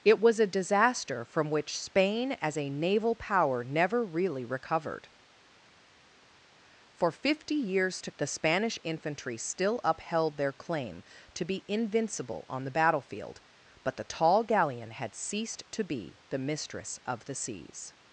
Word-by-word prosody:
It 215 -1 +9
was 230 +1 +6
a 220 - +7
disaster 200 - +3
from 150 +5 -1
which 150 -1 -1
Spain 210 +7 +2
as 155 0 -1
a 140 -2 -2
naval 205 +10 +2
power 145 - +2
never 175 - +2
really 170 - -2
recovered. 130 +6 -4 1.8
For 175 - +2
fifty 300 - 0
years 190 -9 +1
to - - -8
the 145 - -1
Spanish 180 +11 +2
infantry 155 -6 -5
still 200 - 0
upheld 160 -1 +1
their 140 -1 0
claim 140 -4 -6 0.3
to - - -3
be 190 +1 -4
invincible 220 - -2
on 130 0 -6
the 135 - -6
battlefield, 160 -2 +1 0.4
but - - -3
the - - -6
tall 185 +8 +4
galleon 140 - +2
had 115 -2 -8
ceased 220 +2 -4
to 220 - -2
be 135 - -8
the 140 - -3
mistress 145 +3 -5
of - - -5
the - - -8
seas. - - -8
165 Hz, 145 wpm, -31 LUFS, 145-210 Hz, 1.8 s, It